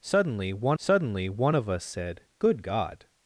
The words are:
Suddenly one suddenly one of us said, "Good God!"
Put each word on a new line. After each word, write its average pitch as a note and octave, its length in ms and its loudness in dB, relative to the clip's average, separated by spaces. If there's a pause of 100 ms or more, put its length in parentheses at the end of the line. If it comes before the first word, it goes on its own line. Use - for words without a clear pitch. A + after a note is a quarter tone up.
Suddenly A#2+ 500 0
one B2 280 0
suddenly A2+ 500 2
one B2 280 0
of A2+ 140 0
us F2+ 140 -2
said, F2 380 -8 (160)
"Good G#3 240 2
God!" F#2+ 460 -4 (180)